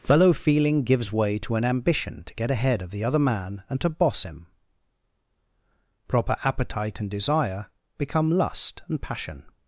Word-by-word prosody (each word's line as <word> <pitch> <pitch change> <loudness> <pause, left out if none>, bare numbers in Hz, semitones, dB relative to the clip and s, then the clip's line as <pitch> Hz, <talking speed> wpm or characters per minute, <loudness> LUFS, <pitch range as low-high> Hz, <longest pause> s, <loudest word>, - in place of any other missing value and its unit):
Fellow 175 +6 +7
feeling 150 -1 +3
gives 120 -4 +1
way 105 -1 +1
to 115 - -4
an 110 0 +1
ambition 125 - 0
to - - -15
get 115 +1 -3
ahead 130 -4 +1
of 90 - -8
the 100 +3 -6
other 130 +6 +2
man 100 -8 -1
and 130 - -3
to 175 - +1
boss 160 -4 +1
him. 85 -3 -8 1.6
Proper - - +1
appetite 105 -1 -2
and 100 -2 -4
desire 100 -2 0 0.3
become 155 +2 0
lust 185 +2 0
and - - -3
passion. - - -7
120 Hz, 160 wpm, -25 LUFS, 105-150 Hz, 1.6 s, Fellow